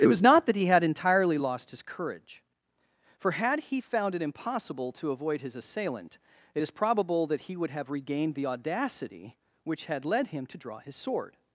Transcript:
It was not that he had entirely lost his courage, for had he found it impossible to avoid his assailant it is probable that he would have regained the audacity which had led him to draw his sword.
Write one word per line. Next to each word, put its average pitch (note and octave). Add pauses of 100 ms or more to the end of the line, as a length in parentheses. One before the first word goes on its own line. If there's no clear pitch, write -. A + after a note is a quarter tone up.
It -
was A3
not C#4+
that A3
he G3
had F3+
entirely F3+
lost C3
his -
courage, - (760)
for F#3+
had B3
he C4+
found G3+
it E3+
impossible D3
to D3+
avoid D3
his B2
assailant B2 (380)
it D3+
is D3+
probable F3
that D3
he F#3
would E3
have C#3
regained C#3+
the C#3
audacity B2+ (300)
which D#3
had C#3
led A3+
him C3+
to -
draw A2
his C#3
sword. D#3 (160)